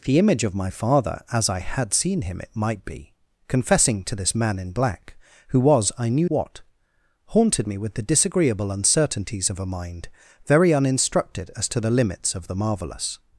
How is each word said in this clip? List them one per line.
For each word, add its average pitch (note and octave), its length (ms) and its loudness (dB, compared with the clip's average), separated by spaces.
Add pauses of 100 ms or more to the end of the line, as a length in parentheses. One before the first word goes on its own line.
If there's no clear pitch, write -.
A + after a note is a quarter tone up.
The C3 140 2
image F#3 260 4
of F#2+ 120 -2
my F#2+ 160 -2
father, A2 600 0
as A#2 160 0
I F#2 120 -2
had G#2+ 340 -4
seen F3+ 300 0
him, F2+ 180 -6
it - 140 -12
might G#2+ 280 -2
be, - 300 -12 (340)
confessing B2+ 580 2
to - 100 -4
this F#2+ 180 -2
man A2 240 0
in F#2 140 -8
black, A#2+ 440 -2 (340)
who C3 100 4
was B2 360 4
I A#2 140 -2
knew D3+ 180 2
what, D3 320 -4 (680)
haunted G3+ 420 2
me G2+ 100 -4
with G#2+ 160 -6
the A#2 80 -6
disagreeable A#2+ 680 0
uncertainties G2 760 -2
of F#2 120 -4
a F#2+ 80 -6
mind F2 400 -10 (400)
very E3 260 6
uninstructed C3+ 840 0
as - 120 -6
to - 120 -2
the A2 120 0
limits A#2 420 0
of F2+ 140 -10
the F#2 80 -6
marvellous. G2 640 -6 (180)